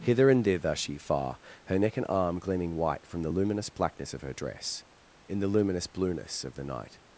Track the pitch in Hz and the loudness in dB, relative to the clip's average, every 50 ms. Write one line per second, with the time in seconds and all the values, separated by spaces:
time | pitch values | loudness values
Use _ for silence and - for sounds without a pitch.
0 | - 120 120 120 135 135 131 127 110 101 92 85 73 80 76 - - - 71 73 | 2 2 4 6 8 8 8 6 6 4 2 2 0 -2 -2 -2 -4 -6 -8 -10
1 | - - 78 71 67 65 64 - - - - - - - 95 95 101 110 - 135 | 0 0 0 2 2 -2 -6 -8 -14 -20 -20 -20 -4 0 2 2 2 2 0 -2
2 | - - 95 95 92 87 85 90 - 95 95 90 87 85 82 80 82 80 71 - | -2 0 0 2 2 2 0 -2 -2 -2 -2 0 -2 -2 -2 0 0 0 0 -4
3 | - - - 85 80 78 82 92 98 104 104 104 101 - - - 90 80 - - | -8 -8 -6 -4 -2 0 0 0 0 0 0 -2 -4 -6 -2 -2 -2 -2 -2 -6
4 | 71 - - 65 - 67 62 - 76 62 50 - - - - - - - - - | -12 -10 -10 -10 -10 -10 -8 -8 -8 -8 -8 -8 -10 -10 -10 -10 -14 -20 -20 -20
5 | - - - - - - 98 101 98 95 101 107 104 98 90 90 - - - 95 | -20 -20 -20 -20 -10 -6 -4 -2 0 2 4 4 4 4 0 -2 -4 -6 -4 -2
6 | 95 90 87 71 53 - - - - 67 64 - 69 69 67 58 50 - - - | 0 0 0 -4 -6 -10 -10 -10 -10 -10 -10 -8 -8 -8 -8 -8 -10 -12 -18 -20
7 | - - - | -20 -20 -20